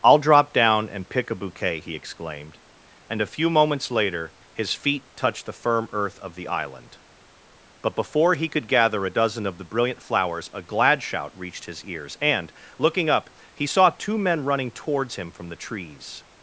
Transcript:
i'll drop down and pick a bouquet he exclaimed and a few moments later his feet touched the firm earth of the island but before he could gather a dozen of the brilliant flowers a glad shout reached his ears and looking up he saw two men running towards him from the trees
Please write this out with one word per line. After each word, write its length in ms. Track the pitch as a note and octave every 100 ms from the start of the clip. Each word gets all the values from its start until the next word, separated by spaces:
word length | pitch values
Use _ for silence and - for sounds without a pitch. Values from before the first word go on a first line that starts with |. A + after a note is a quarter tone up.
i'll 140 | A#2+ D3+
drop 340 | D3 D3 C#3+
down 380 | - A2+ A2 G#2+
and 200 | G2 F#2
pick 200 | - -
a 60 |
bouquet 440 | G2+ G2 - F#2+ E2
he 140 | F2+
exclaimed 640 | D#2 - - E2 D2+ D2+ - - - - - -
and 140 | A2
a 60 | G#2+
few 240 | - D#3+
moments 400 | D#3+ D3+ C#3+ -
later 420 | A#2 G#2 F2 D#2+ - -
his 220 | - G#2+
feet 320 | - C#3+ C#3+ -
touched 300 | - B2 -
the 80 | -
firm 340 | - A#2+ A#2 A2+
earth 260 | G#2 G2+ -
of 140 | F#2+
the 140 | E2+ F2
island 500 | E2+ D2 C2 A#1 - - - - - - - - -
but 120 | A2+
before 380 | - G#2+ D3+ E3+
he 160 | D#3 E3
could 180 | D#3+ A2
gather 380 | B2+ A2+ G#2
a 80 | F#2+
dozen 340 | A2+ A2+ A2 G2+
of 120 | F2
the 60 | F2
brilliant 360 | A2 B2 -
flowers 460 | - A2 F#2 E2+ -
a 80 | G2+
glad 400 | F2 G#2+ B2+ D3
shout 360 | - E2+ D2 F#2
reached 280 | F2+ - -
his 180 | E2+
ears 320 | G2 E2 C#2+ -
and 280 | D3 A2+ E2 - - -
looking 320 | D3+ F#3 D#3+
up 200 | B2+ - - -
he 120 | -
saw 260 | D3 - F#3
two 280 | - - G#3+
men 260 | F#3+ E3
running 260 | C#3 C#3 B2+
towards 460 | - - C#3 C3 -
him 160 | E2+
from 160 | E2 F2
the 80 | E2+
trees 640 | - G#2+ E2 C#2 - - - -